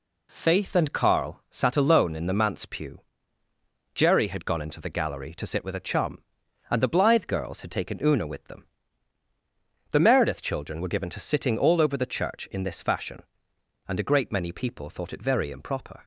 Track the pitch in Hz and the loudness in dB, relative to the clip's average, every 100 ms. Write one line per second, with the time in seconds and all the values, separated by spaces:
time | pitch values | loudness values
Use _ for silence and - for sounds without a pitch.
0 | _ _ _ - 160 180 202 180 156 - | _ _ _ -2 2 2 4 2 2 2
1 | 113 85 73 - _ - 123 147 139 160 | 2 2 -2 -10 _ -2 0 2 4 4
2 | 87 80 87 98 107 - - - 73 69 | 4 0 0 2 0 -2 -10 -8 -10 -12
3 | _ _ _ _ _ _ _ _ _ - | _ _ _ _ _ _ _ _ _ 2
4 | 160 185 104 92 - 85 76 80 80 87 | 4 4 2 -2 -2 -2 -2 -6 -6 -4
5 | 78 69 71 87 98 107 95 90 - 160 | -4 -4 -8 -6 -4 -4 -4 -6 -4 -2
6 | 92 - _ _ _ _ _ 117 120 175 | -4 -8 _ _ _ _ _ 0 2 4
7 | 208 233 - 87 58 - 90 107 87 - | 4 4 2 -4 -4 -10 -6 -6 -4 -2
8 | 151 135 78 71 - - _ _ _ _ | 0 0 -2 -8 -12 -18 _ _ _ _
9 | _ _ _ _ _ _ _ _ _ 147 | _ _ _ _ _ _ _ _ _ 4
10 | 190 262 160 - - 80 76 80 90 95 | 6 6 4 0 -4 -4 -4 -4 -2 -2
11 | 87 98 - 147 131 110 156 175 151 131 | -4 -4 -2 0 0 2 4 4 2 0
12 | 131 - 78 - - 98 95 - - 95 | -4 -2 -4 -6 -8 -4 -4 -2 -2 -2
13 | - - _ _ _ _ _ _ - 95 | -4 -14 _ _ _ _ _ _ -4 -4
14 | 101 143 120 104 87 - 123 - 76 - | 2 0 2 -2 -2 -4 -6 -4 -10 -8
15 | 85 - 123 123 73 65 - 131 - - | -8 -4 -2 0 -2 -6 -6 -6 -6 -18